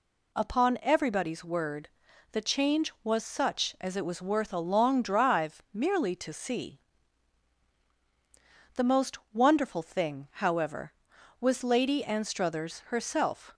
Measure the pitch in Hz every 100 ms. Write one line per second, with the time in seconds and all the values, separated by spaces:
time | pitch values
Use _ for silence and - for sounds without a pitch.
0 | _ _ _ - 214 254 247 247 - 311
1 | 294 202 165 160 170 170 156 147 151 _
2 | _ - _ 220 214 - 285 302 311 _
3 | 220 220 - - 262 - - - 185 185
4 | 165 170 180 214 214 180 170 202 247 269
5 | 202 202 262 185 156 - _ 202 311 392
6 | 208 180 - 156 - 240 101 - _ _
7 | _ _ _ _ _ _ _ _ _ _
8 | _ _ _ _ _ - _ - 247 262
9 | 254 - _ 214 262 311 277 175 - -
10 | 160 139 139 - 190 170 151 143 143 _
11 | _ - - _ 247 254 247 240 262 285
12 | 226 214 214 - 175 160 165 - - 240
13 | - 311 196 - -